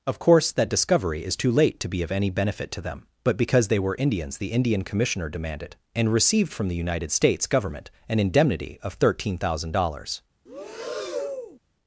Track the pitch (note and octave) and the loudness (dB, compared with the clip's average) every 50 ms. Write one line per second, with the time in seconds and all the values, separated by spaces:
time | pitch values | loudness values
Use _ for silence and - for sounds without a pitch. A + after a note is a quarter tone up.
0 | _ - B2 - - E3+ E3+ D#3+ - - - - A2+ - A2 G2 - - F#3 D3 | _ -6 -6 0 6 8 8 8 6 2 0 0 0 0 0 -2 2 2 2 2
1 | G2 E2+ D#2 D#2 E2 F2+ - - - B2+ A2+ C3+ D#3+ B2 - - - F2+ F#2 F2+ | 2 -2 -4 -4 -4 -6 -4 0 0 2 4 4 4 4 2 -4 -6 -4 -2 -4
2 | E2+ D#2 F#2+ G2 G2+ G2 F2+ F#2+ G2 G#2 - - - - - - E2+ F2+ - - | -2 -2 -2 -2 0 0 0 0 -2 -2 -2 -4 -8 -8 -8 -10 -8 -10 -10 -10
3 | - _ _ _ _ B2+ - - A#2+ - - B2+ A2+ G2+ A#2 G2+ F#2+ F#2+ F#2+ - | -16 _ _ _ _ 0 2 2 0 4 4 4 4 4 2 2 2 0 -2 0
4 | C3+ C#3+ A2+ F2 D#2 C#2 - - - - A2+ A#2+ B2+ A#2+ G#2+ F#2+ F2+ - - G2+ | 0 0 0 0 -4 -6 -8 -8 -6 -2 0 0 2 2 0 0 -2 -2 -2 0
5 | A#2+ - - G2+ E2 D2+ D2+ E2+ D#2+ D#2+ D#2 D2+ - - - _ _ _ _ A#2 | 0 0 -2 -4 -6 -6 -6 -6 -6 -6 -6 -8 -10 -14 -16 _ _ _ _ 0
6 | A#2 A2 A2 A2+ - - - A3 G3+ - - - G#2+ F#2 F2 E2+ E2+ F2 E2+ E2+ | 0 2 2 2 2 4 2 2 0 0 -2 -4 -4 -2 -2 -2 -2 -2 -2 -4
7 | E2 D#2 - - - C3+ F#2 - - - - C3 G2+ E2+ D2 C2+ - - _ _ | -4 -4 0 2 4 4 4 2 -2 0 0 0 0 -2 -8 -10 -14 -16 _ _
8 | _ - A2+ A2 G2+ F#2+ E2+ C#3 D#3+ C#3+ F2+ C#2+ D2+ - - - - G2 - - | _ -2 0 2 2 4 4 4 4 4 2 -2 -6 -10 -12 -10 -10 -10 0 2
9 | - A#2 F#2+ - - A2 F#2 F2 - F2 D#2+ D#2 E2+ E2 F2 G2 F2+ E2 D2 B1 | 2 2 2 2 -4 -4 -4 -2 -2 -2 -2 -2 -4 -2 0 0 0 0 -2 -8
10 | A#1+ - - - _ _ _ _ _ - - - G4+ G#4+ A4 A4+ A#4 C#5+ D5+ D5+ | -10 -10 -12 -12 _ _ _ _ _ -18 -16 -14 -14 -14 -12 -10 -8 -8 -6 -6
11 | - F#4 C5 C#5+ C#5+ C#5+ C5+ C5 A#4+ G4 D4 A#3+ _ _ _ _ _ | -6 -4 -4 -4 -4 -4 -8 -10 -12 -14 -16 -20 _ _ _ _ _